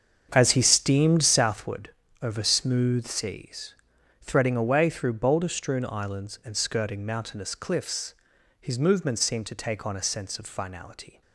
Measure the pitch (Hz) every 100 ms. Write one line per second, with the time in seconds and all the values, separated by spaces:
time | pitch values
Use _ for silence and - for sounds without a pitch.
0 | _ _ _ 131 123 131 117 - - 139
1 | 156 165 147 - 113 104 - - 98 _
2 | _ _ 120 107 107 - 131 123 123 123
3 | 117 - 104 92 - - - _ _ _
4 | _ _ - 147 131 123 113 139 165 -
5 | 131 110 123 160 175 - - 131 123 107
6 | 101 98 101 - 120 104 - 117 107 101
7 | 104 113 107 104 95 - - 170 - -
8 | - _ _ _ _ _ - 123 156 196
9 | 147 110 - 113 107 117 - 107 107 98
10 | - 110 98 - - - 95 90 85 -
11 | - _ _